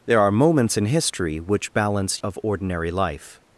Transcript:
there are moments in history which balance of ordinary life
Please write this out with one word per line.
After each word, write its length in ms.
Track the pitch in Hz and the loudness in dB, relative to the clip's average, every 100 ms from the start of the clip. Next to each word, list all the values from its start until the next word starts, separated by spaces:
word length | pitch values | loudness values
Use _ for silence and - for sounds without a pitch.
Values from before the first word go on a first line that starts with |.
| - | 2
there 120 | 117 | 4
are 120 | 101 | 4
moments 460 | 104 156 156 113 - | 4 4 4 2 0
in 100 | 104 | 0
history 520 | 156 - - 85 78 | 0 -2 -4 -4 -4
which 340 | 85 101 - | -2 -2 0
balance 500 | 113 104 101 95 - | -2 0 0 -2 -4
of 200 | 104 - | -8 -6
ordinary 480 | 110 98 95 85 82 | -4 -4 -4 -4 -4
life 500 | 90 90 71 - - _ | -2 -4 -4 -16 -20 _